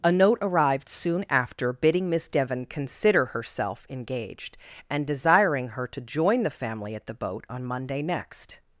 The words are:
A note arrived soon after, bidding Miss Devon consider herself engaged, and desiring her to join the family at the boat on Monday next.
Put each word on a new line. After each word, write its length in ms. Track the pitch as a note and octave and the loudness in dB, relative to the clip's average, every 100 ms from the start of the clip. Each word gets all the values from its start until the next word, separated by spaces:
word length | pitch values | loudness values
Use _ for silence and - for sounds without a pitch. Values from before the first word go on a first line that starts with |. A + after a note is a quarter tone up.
A 80 | E3+ | 4
note 280 | F3+ F#3+ A#3+ | 6 6 4
arrived 480 | G3+ F3 D3 C3+ - | 2 2 4 2 -2
soon 360 | - F3 E3+ G3+ | -2 0 -2 2
after, 420 | C3+ A#2+ - B2 | 0 0 -2 -2
bidding 380 | B2 D#3 F3 F#3 | 2 2 2 0
Miss 180 | E3 - | 0 0
Devon 380 | D3+ C3 B2+ | 0 0 -4
consider 640 | B2+ - C#3 - G#3+ F#3 B2+ | -6 -6 -2 2 4 4 2
herself 580 | A#2 A#2 - G#2 G2+ - | -4 -4 -4 -4 -4 -10
engaged, 720 | C3 A#2+ B2+ G#2+ - - - - - _ | -12 -6 -6 -8 -12 -16 -16 -20 -20 _
and 160 | D3 | -4
desiring 640 | C#3+ C#3 E3 F3+ G3 C#3 B2 | -2 0 4 6 4 0 -4
her 160 | A2 | -6
to 160 | B2+ - | -6 -8
join 400 | A#2+ D3 E3+ B3 | -6 0 2 2
the 80 | F#3 | 0
family 460 | - A#2 A2 G#2 | -4 -8 -6 -8
at 100 | A2 | -8
the 80 | - | -10
boat 320 | A2+ G2+ F#2+ - | -8 -6 -6 -8
on 160 | B2 | -8
Monday 380 | B2+ B2+ C3 C#3 | -6 -6 -6 -4
next. 600 | D#3 D#3 - - - - _ _ | -4 -4 -6 -10 -8 -10 _ _